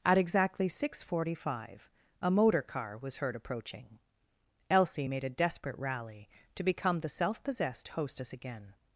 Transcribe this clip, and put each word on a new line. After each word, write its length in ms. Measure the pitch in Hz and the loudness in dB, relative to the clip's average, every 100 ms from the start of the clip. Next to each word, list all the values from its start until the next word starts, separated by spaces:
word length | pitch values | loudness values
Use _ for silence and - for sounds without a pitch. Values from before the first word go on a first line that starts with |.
At 140 | - 190 | 6 4
exactly 500 | 175 196 190 - 190 | 6 2 2 2 -2
six 360 | - 294 - | 0 -2 -4
forty 320 | - 170 165 | -2 -2 -2
five 540 | 165 156 120 110 - - _ _ _ | -2 -4 -4 -8 -16 -20 _ _ _
a 100 | 180 | 2
motor 300 | 190 220 170 | 6 6 4
car 360 | - 135 110 107 | 0 -6 -6 -6
was 200 | 135 - | -8 -2
heard 180 | 135 | -4
approaching. 640 | 110 - 120 - - 117 110 _ _ _ _ _ _ _ | -4 -6 -6 -6 -14 -16 -20 _ _ _ _ _ _ _
Elsie 380 | 190 180 - | 4 6 2
made 200 | 135 135 | -2 -2
a 40 | 135 | -4
desperate 480 | 127 170 - 143 - | 0 0 0 -6 -4
rally 500 | 135 127 113 107 104 - _ | -4 -4 -8 -14 -20 -20 _
to 80 | - | -2
become 380 | 175 175 190 170 | -2 0 0 0
the 80 | 151 | -2
self 340 | - 180 220 | 0 0 0
possessed 460 | - 262 147 - - | -6 -2 -2 -2 -6
hostess 440 | - 143 - 127 | -4 -4 -4 -6
again. 420 | 123 127 113 101 - _ | -6 -10 -12 -14 -20 _